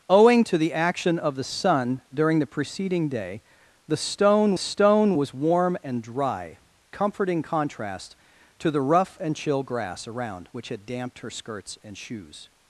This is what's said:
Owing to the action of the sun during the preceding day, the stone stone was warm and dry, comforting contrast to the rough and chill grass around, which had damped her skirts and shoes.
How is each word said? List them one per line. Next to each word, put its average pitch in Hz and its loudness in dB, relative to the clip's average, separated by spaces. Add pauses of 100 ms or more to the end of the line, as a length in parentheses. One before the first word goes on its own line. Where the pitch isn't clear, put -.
Owing 233 8
to - 0
the 160 0
action 170 0
of 147 -2
the 131 -6
sun 131 0 (120)
during 156 2
the 143 0
preceding 175 -4
day, 104 -8 (460)
the 151 0
stone 208 2
stone 208 2
was 143 -2
warm 175 0
and 123 -6
dry, 110 -6 (300)
comforting 190 -2
contrast 127 -4 (420)
to 170 0
the 143 0
rough 170 2
and 156 -4
chill 139 -2
grass 113 -6
around, 110 -10
which 120 -12
had 104 -12
damped 123 -10
her 117 -12
skirts - -14
and 104 -16
shoes. 90 -16 (200)